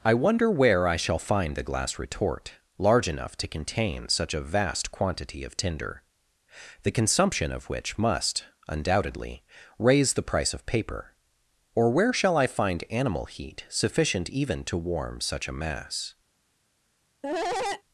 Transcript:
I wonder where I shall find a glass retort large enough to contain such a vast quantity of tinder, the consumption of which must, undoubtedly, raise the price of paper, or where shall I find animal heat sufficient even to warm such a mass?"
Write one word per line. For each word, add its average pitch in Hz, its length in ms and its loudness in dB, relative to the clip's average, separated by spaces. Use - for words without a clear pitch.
I 113 120 6
wonder 226 340 4
where 117 380 6
I 85 80 4
shall 82 240 0
find 87 380 0
a - 60 -4
glass 67 360 -4
retort - 540 -4
large 107 280 4
enough 67 280 -6
to - 120 -8
contain 76 600 -4
such - 240 0
a 78 80 -2
vast 82 500 -2
quantity 78 520 -4
of 65 120 -12
tinder, 73 460 -4
the - 80 0
consumption 110 640 2
of 65 180 -8
which - 300 -6
must, - 460 0
undoubtedly, 76 760 -2
raise 131 360 4
the - 100 0
price - 320 0
of - 100 -14
paper, - 480 -4
or 117 160 4
where 202 220 4
shall 185 220 2
I 135 120 6
find 95 420 0
animal 110 360 -2
heat - 440 -12
sufficient - 580 0
even 120 360 -4
to - 140 -4
warm 76 440 -4
such - 260 -4
a 67 60 -8
mass?" - 600 -8